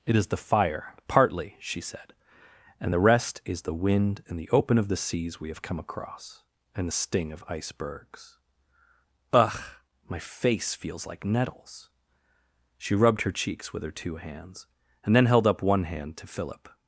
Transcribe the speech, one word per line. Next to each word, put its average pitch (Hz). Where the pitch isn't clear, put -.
"It 113
is 104
the -
fire, -
partly," 87
she -
said. -
"And -
the 87
rest 113
is 90
the 82
wind 98
and 85
the 82
open 123
of 101
the 98
seas 82
we 78
have 78
come 85
across, -
and 90
the 80
sting 80
of -
icebergs. -
Ugh: 110
my 87
face -
feels 82
like 82
nettles!" -
She -
rubbed 110
her 92
cheeks -
with -
her 78
two 80
hands, 80
and 107
then 127
held 117
up 95
one 95
hand 80
to -
Philip. -